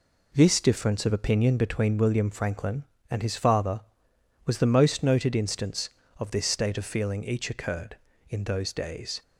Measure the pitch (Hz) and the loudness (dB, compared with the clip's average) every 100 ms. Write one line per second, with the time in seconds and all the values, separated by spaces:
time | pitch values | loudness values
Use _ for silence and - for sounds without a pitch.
0 | _ _ _ 135 170 - 135 113 110 104 | _ _ _ 4 6 6 2 2 0 0
1 | 113 107 - 107 123 123 113 - 110 107 | -2 -2 2 2 4 2 -2 0 0 2
2 | 110 110 104 - 104 98 101 127 - _ | 2 2 0 -2 -4 -4 -6 -6 -10 _
3 | _ 113 113 - 127 110 101 107 - _ | _ -4 -4 0 4 4 2 -6 -10 _
4 | _ _ _ _ - 120 120 123 147 - | _ _ _ _ -4 2 4 6 4 4
5 | 139 131 131 117 104 - 101 - - _ | 2 2 2 -2 -2 -4 -6 -6 -10 _
6 | _ - 107 104 - - 107 104 101 110 | _ -12 -6 -4 -2 -2 -2 -4 -4 -4
7 | 101 101 - 123 - - - 87 110 - | -2 -4 -4 -6 -6 -6 -6 -6 -8 -16
8 | _ _ _ 104 101 95 95 - 80 - | _ _ _ -6 -4 -4 -4 -6 -8 -8
9 | - - _ | -10 -12 _